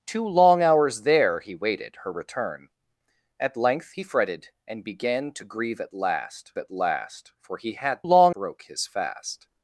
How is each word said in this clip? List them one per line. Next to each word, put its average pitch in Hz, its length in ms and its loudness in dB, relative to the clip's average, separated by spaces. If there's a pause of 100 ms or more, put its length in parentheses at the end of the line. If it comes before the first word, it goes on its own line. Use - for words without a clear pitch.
Two 220 220 -6
long 180 340 6
hours 147 420 4
there 120 360 4
he 95 160 -12
waited 95 420 -4
Her - 140 -10
return; 82 580 -8 (720)
at 135 160 -4
length 123 360 0
he 190 140 -12
fretted, 92 440 -2 (180)
And 110 160 -12
began 120 520 -6
to - 100 -16
grieve 110 380 -8
at - 120 -10
last 90 640 -6
at - 120 -12
last, 85 680 -6
For 92 160 -12
he 110 160 -10
had 135 340 -6
long 175 340 6
broke - 300 -8
his - 260 -10
fast. - 640 -8 (140)